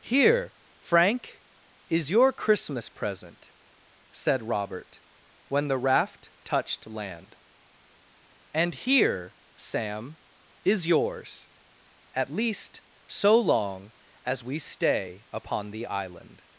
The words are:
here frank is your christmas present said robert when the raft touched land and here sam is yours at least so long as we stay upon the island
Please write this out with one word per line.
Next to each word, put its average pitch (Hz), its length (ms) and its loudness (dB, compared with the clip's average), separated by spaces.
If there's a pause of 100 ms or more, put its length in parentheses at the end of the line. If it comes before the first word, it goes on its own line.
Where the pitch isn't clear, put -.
here 165 540 2 (180)
frank - 680 0 (440)
is 160 220 0
your 247 240 6
christmas 156 560 0
present 95 600 -8 (600)
said 135 300 0
robert 101 600 -4 (460)
when 143 200 0
the 135 100 0
raft 135 540 0 (120)
touched - 440 -2
land 98 500 -10 (1120)
and 170 220 0
here 131 600 0 (200)
sam 113 600 -4 (460)
is 185 240 2
yours 117 640 0 (680)
at 131 160 -2
least 214 500 -4 (240)
so 214 340 4
long 107 540 0 (320)
as 127 180 -2
we 127 160 -4
stay 104 760 -2
upon 104 380 -4
the 107 140 -6
island 90 580 -8 (160)